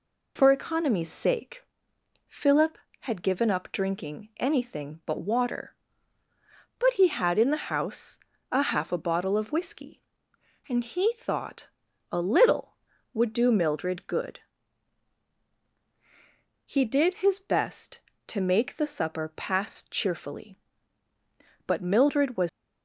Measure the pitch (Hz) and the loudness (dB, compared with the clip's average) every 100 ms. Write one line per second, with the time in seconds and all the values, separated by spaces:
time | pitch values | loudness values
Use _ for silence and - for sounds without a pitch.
0 | _ _ _ - 269 269 - 330 320 196 | _ _ _ 4 4 4 0 -2 0 0
1 | 165 - 185 151 - - _ _ _ _ | 0 0 0 0 -6 -20 _ _ _ _
2 | _ _ _ - 285 285 311 - _ _ | _ _ _ -2 2 4 2 -2 _ _
3 | - 190 190 185 226 185 - - 190 196 | -8 -2 -2 0 0 0 -4 -4 -2 -2
4 | 151 147 208 - 269 302 240 156 143 156 | -8 -10 -14 -6 0 0 -2 -8 -8 -10
5 | - 156 170 240 247 - - _ _ _ | -6 -4 -2 0 0 -4 -12 _ _ _
6 | _ _ _ _ _ - _ _ 508 - | _ _ _ _ _ -20 _ _ 0 4
7 | 359 240 180 175 254 302 - 151 160 - | 2 4 0 2 2 0 -2 -2 -2 -4
8 | - - _ _ _ 269 - 160 160 175 | -6 -8 _ _ _ -2 0 -2 -2 -4
9 | 170 165 190 208 214 302 370 - - - | 0 -2 0 -2 -2 -2 -4 -8 -14 -18
10 | _ _ _ _ _ _ - 240 233 349 | _ _ _ _ _ _ -2 -2 -2 0
11 | 403 466 - 147 - - - _ _ _ | 0 0 -4 -4 -4 -14 -20 _ _ _
12 | _ 175 175 285 494 - - _ _ _ | _ -4 0 4 4 4 -4 _ _ _
13 | _ 214 233 233 247 214 165 151 180 180 | _ -2 0 2 4 4 2 0 -4 -6
14 | - 170 - - _ _ _ _ _ _ | -4 -4 -4 -12 _ _ _ _ _ _
15 | _ _ _ _ _ _ _ _ _ _ | _ _ _ _ _ _ _ _ _ _
16 | _ _ _ _ _ _ _ 277 233 269 | _ _ _ _ _ _ _ 0 2 2
17 | 339 359 392 359 _ 165 127 - - - | 2 2 0 0 _ 0 0 -4 -6 -10
18 | _ _ - 208 185 185 254 - 302 - | _ _ -8 -2 2 2 0 -4 -2 0
19 | 160 - 156 - - 190 208 - - - | -2 -4 -8 -8 -4 -2 -2 -6 -4 -2
20 | 190 170 143 143 - 185 _ _ _ _ | -2 -4 -8 -12 -14 -20 _ _ _ _
21 | _ _ _ _ _ _ - 185 180 202 | _ _ _ _ _ _ -4 -4 0 2
22 | 285 285 269 220 175 _ _ _ | 4 2 0 0 -2 _ _ _